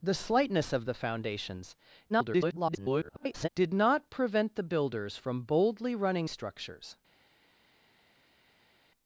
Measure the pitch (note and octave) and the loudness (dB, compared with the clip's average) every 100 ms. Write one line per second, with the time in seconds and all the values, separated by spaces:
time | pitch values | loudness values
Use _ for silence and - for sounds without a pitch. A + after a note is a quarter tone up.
0 | E3+ F#3+ - A#3 C#4+ F3+ C#3+ C3+ A2+ A#2 | -2 -2 2 2 4 2 2 -2 -2 -4
1 | A#2+ A2+ A2+ G#2 - F#2 F2+ - _ - | -2 -2 -2 -4 -6 -8 -10 -18 _ -20
2 | _ A3 E3+ C#3+ E3+ F3 E3 D#3 G2 C#3 | _ 0 2 2 2 0 -2 -2 0 -2
3 | - - C#4 - - - F3+ F#3+ A3 D4 | -2 -8 -8 -4 -4 0 0 4 4 4
4 | _ - B3 G#3+ G#3+ - E3+ E3 C#3+ A2+ | _ -2 0 2 0 -2 -2 0 0 -2
5 | G2+ - C3 B2 A#2+ D#3 G#3 G#3 A#3+ A#3 | -6 -6 -4 -4 2 4 4 2 -4 0
6 | G3 F#3 D#3+ - G#2 - - E2 - - | 0 0 -2 -4 -10 -10 -14 -14 -18 -20
7 | _ _ _ _ _ _ _ _ _ _ | _ _ _ _ _ _ _ _ _ _
8 | _ _ _ _ _ _ _ _ _ _ | _ _ _ _ _ _ _ _ _ _